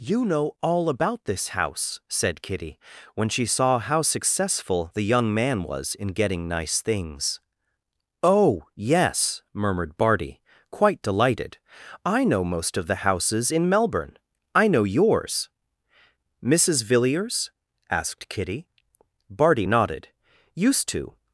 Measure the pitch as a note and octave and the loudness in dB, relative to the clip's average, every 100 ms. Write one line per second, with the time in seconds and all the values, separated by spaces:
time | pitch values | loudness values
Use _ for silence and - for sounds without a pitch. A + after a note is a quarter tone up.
0 | A#2 A3+ A#3 D#3 D3+ _ E3 F3 E3 B2+ | -2 0 2 0 0 _ 0 2 0 0
1 | E3+ A#3+ - F#2 - F#2+ D#2 - - - | -2 -2 -4 -4 -4 -2 -2 -2 -8 -8
2 | _ - G2+ D#2+ - F#2 E2 - - - | _ -2 -2 -2 -8 -8 -8 -14 -20 -20
3 | - - A2 - A2+ - C3 B2 G#2 D#3 | -12 -4 -2 0 -2 2 2 2 0 0
4 | D3+ A#2 - - F#3+ - - F2 E2+ - | 0 -2 -2 -2 -2 -4 0 -2 0 -2
5 | G2+ B2 A2+ G#2+ B2+ A#2 E2+ C2+ - - | 2 2 2 0 0 -2 -4 -6 -6 -6
6 | G2+ F#2 G#2 F2+ E2+ E2+ D#2+ - - G#2+ | -6 -2 0 0 -2 -4 -2 -4 -2 -2
7 | E2 C#2+ - - _ _ _ _ _ _ | -4 -6 -8 -8 _ _ _ _ _ _
8 | _ _ E3+ G3+ F#3+ F2+ - - G#2+ E3+ | _ _ 2 4 4 2 -6 -8 0 2
9 | C#3 - - - _ G#2 G#2 F2+ D#2+ - | 2 0 -4 -6 _ -4 -2 0 -4 0
10 | A2 G#2 C#2+ - _ _ _ - G#3 - | 2 2 -2 -12 _ _ _ 0 2 2
11 | G#2+ G2 B2+ A2+ - - _ - - - | -2 2 2 0 -6 -14 _ -20 -20 -8
12 | F3 A#3 B3+ G#2 F2+ F2 - G2+ E2+ F#2 | -2 0 2 2 0 -2 -2 -4 -4 0
13 | G2 F#2 - A2 A#2+ D#3+ F3+ G3+ A3+ G2 | 0 0 0 -2 0 0 2 2 2 -2
14 | C#2 _ _ _ _ - G#3+ C#3 G#2 A2 | -6 _ _ _ _ 2 4 4 2 2
15 | G#3+ A#2 - - - _ _ _ _ _ | 4 2 0 -8 -8 _ _ _ _ _
16 | _ _ _ _ A2+ E3 - C#3+ G#2+ B2 | _ _ _ _ 0 2 2 0 2 4
17 | B2+ D3+ A3+ - - _ _ _ _ F2 | 4 0 -4 -6 -8 _ _ _ _ -4
18 | - - - - F2+ A2 - _ _ _ | -4 -12 -12 -8 -6 -6 -10 _ _ _
19 | _ _ _ G2 D#3 C3 F#2 A#2 G#2 C2+ | _ _ _ 0 2 4 2 2 2 -2
20 | - _ _ _ _ - A3+ C#4 - E2 | -10 _ _ _ _ 0 2 2 -2 -6
21 | C2+ _ _ | -8 _ _